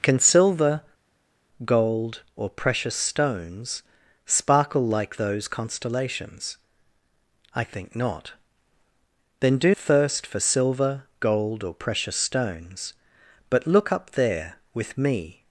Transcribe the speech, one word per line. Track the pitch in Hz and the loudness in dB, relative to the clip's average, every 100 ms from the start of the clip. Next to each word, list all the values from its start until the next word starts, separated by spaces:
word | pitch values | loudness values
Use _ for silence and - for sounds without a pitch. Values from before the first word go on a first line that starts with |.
Can | - 131 | 2 4
silver, | - 175 196 170 151 151 _ _ _ _ _ _ _ _ | 6 6 6 4 0 0 _ _ _ _ _ _ _ _
gold, | 120 117 113 113 113 117 _ - | 2 2 4 0 -4 -10 _ -8
or | 104 | -8
precious | - 131 123 120 | -2 -2 0 -4
stones, | - - - 147 104 85 92 120 - _ _ _ _ | -4 -4 0 0 -2 -8 -12 -10 -12 _ _ _ _
sparkle | - - - 143 143 143 120 | -4 -2 4 4 4 0 0
like | 107 101 - | 0 -2 -4
those | 104 104 - | -2 -2 -6
constellations! | - 113 - 120 123 131 - - 82 - - _ _ _ _ _ _ _ _ _ | -8 -8 -8 -6 -4 -4 -8 -12 -12 -12 -12 _ _ _ _ _ _ _ _ _
I | - | -6
think | 113 101 90 | -6 -8 -12
not. | 113 123 78 - - _ _ _ _ _ _ _ _ _ _ | -4 -4 -4 -12 -20 _ _ _ _ _ _ _ _ _ _
Then | 131 135 | 2 4
do | 165 202 | 4 2
thirst | - 143 143 - - | 4 4 4 -2 -6
for | 101 | -4
silver, | - 135 127 131 135 139 - _ | 0 2 0 0 -2 -2 -12 _
gold, | 113 107 107 110 | 0 2 0 -4
or | 95 | -8
precious | 82 - 107 - - | -6 -6 -4 -6 -4
stones; | - 131 117 82 85 95 - _ _ _ _ _ _ | -2 -2 -4 -6 -14 -14 -14 _ _ _ _ _ _
but | 127 156 | 0 4
look | 196 208 | 4 4
up | 185 - | -4 -2
there, | - 120 85 80 - _ | 0 0 0 -6 -16 _
with | 117 107 - | -8 -6 -2
me! | 139 117 82 - _ | 0 -2 -6 -18 _